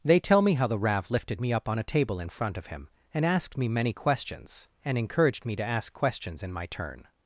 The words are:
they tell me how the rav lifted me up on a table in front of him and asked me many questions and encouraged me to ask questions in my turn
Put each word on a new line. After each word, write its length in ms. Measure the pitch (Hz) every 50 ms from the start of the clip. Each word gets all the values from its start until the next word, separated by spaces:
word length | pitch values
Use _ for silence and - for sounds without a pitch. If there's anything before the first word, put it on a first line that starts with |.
| _
they 160 | 143 170 180
tell 220 | - - 202 202
me 140 | 202 202 175
how 100 | 127 131
the 140 | 107 113 101
rav 320 | 101 107 104 98 92 -
lifted 280 | 117 117 - - 113 85
me 140 | 123 123 120
up 160 | 113 _ -
on 80 | 107
a 60 | 113 113
table 360 | - - 151 139 113 101 90
in 100 | 87 85
front 280 | - - 117 104 87
of 100 | 87 -
him 220 | - 80 73 71 - _ _ _ _ -
and 100 | 151 156
asked 320 | 165 180 180 - - -
me 120 | 135 127
many 260 | 113 113 117 117 120 107
questions 720 | - - 147 139 - - - - - - - - - - _ _ _ _
and 140 | 143 131
encouraged 480 | 120 113 104 - - 165 139 120 - -
me 100 | 120 104
to 80 | 98 107
ask 300 | 113 117 113 - - _
questions 480 | - - 131 - - - 90 82 -
in 100 | 101 90
my 140 | 90 87 87
turn 420 | - - - 85 73 64 64 - _ _ _ _